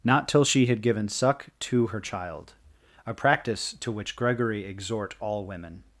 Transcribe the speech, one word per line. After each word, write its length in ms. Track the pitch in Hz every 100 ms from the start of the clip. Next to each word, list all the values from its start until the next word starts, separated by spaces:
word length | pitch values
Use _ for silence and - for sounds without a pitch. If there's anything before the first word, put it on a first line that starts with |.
Not 240 | 123 135 -
till 160 | 143
she 220 | 139 135
had 160 | 123 113
given 260 | 120 107 104
suck 380 | - 127 139 - _
to 260 | - 123 117
her 120 | 110
child; 540 | - 98 90 78 - _ - _ _ _
a 80 | -
practice 640 | 98 139 147 - 104 - -
to 100 | -
which 240 | 104 101
Gregory 500 | - 123 120 117 104
exhort 500 | 98 98 95 110 98 -
all 260 | 107 104
women. 380 | 98 90 82 90 - _